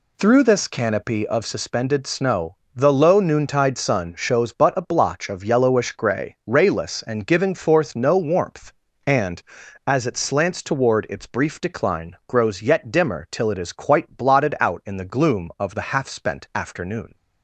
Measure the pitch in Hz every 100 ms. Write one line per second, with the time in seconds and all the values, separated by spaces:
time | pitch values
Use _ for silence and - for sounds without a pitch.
0 | _ _ 196 262 233 202 - - 117 107
1 | - 110 107 113 - - - 117 127 143
2 | 131 - 135 101 82 _ _ 123 143 135
3 | 160 202 180 151 143 143 139 123 - 104
4 | 87 87 - 120 120 - 156 185 175 165
5 | 98 85 - 98 101 120 127 127 120 -
6 | 110 95 65 _ - 135 190 107 80 -
7 | - 107 101 170 190 180 - 156 151 117
8 | 131 185 151 175 110 - - _ _ _
9 | - 135 95 87 _ - - - - 135
10 | 117 - - 139 175 175 - 147 123 110
11 | - 98 - 117 151 - 175 - 104 82
12 | 82 - _ 127 113 95 107 156 120 160
13 | 165 80 87 - 110 95 87 - - 156
14 | - - 123 139 147 - 113 87 - 95
15 | 92 123 160 104 85 - 98 104 - 135
16 | 131 - 101 69 - - - - 90 113
17 | - _ _ _